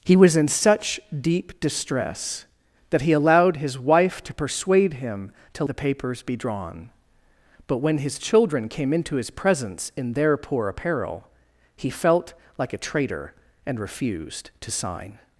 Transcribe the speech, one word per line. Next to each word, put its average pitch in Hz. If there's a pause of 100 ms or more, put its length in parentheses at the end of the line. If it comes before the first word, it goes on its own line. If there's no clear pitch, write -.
He 180
was 185
in 151
such - (200)
deep 170
distress - (440)
that -
he 160
allowed 160
his 135
wife 165
to -
persuade 190
him 104 (220)
to 156
the 135
papers 135
be 127
drawn; 98 (760)
but 139
when 151
his 135
children 151
came 139
into 160
his 120
presence 131
in 123
their 147
poor 120
apparel, 98 (480)
he -
felt 170 (240)
like 160
a 104
traitor 98 (320)
and 127
refused 98
to -
sign. 101 (200)